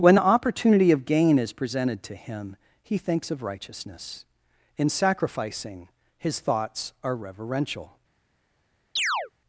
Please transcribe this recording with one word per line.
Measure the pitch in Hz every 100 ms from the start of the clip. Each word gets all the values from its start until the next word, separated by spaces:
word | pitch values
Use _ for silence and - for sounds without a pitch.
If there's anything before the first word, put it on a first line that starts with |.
When | 175
the | 202
opportunity | 185 214 254 - 226 208 185
of | 147
gain | 127 156 165 143
is | 113
presented | - 127 131 127 104
to | - 98
him, | - 110 101 92 _ _
he | _ 202
thinks | - 165 -
of | 147
righteousness. | 110 101 - - 104 85 - - _ _ _ _ _ -
In | 147
sacrificing, | - 190 190 - - 110 - 113 92 87 _ _ _
his | 165 -
thoughts | - 113 110 - - _
are | 135 123
reverential. | 98 95 113 131 147 - 78 _ _ _ _ _ _ _ _ _ _ - - 906 539 _